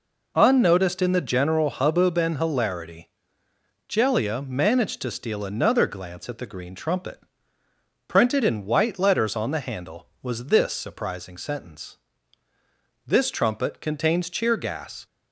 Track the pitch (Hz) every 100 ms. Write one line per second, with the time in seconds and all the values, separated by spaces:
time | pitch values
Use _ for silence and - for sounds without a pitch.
0 | _ _ _ 156 226 269 185 175 185 -
1 | 180 185 139 123 147 160 151 - 143 160
2 | 185 170 165 143 165 139 110 87 82 82
3 | - _ _ _ _ _ _ _ _ 208
4 | 262 208 104 120 139 127 170 254 208 -
5 | 123 - 120 104 98 107 170 247 123 95
6 | 90 90 - - 127 92 87 101 - 185
7 | - - _ _ _ _ _ _ _ _
8 | _ 190 240 277 220 107 98 127 226 -
9 | 190 151 110 117 117 156 131 101 85 82
10 | - _ 127 117 131 208 127 - - -
11 | 104 90 - 90 - 143 104 76 - -
12 | _ _ _ _ _ _ _ _ _ _
13 | - 202 131 - 113 110 127 - 151 151
14 | 160 175 180 - 233 214 113 78 76 -
15 | - _ _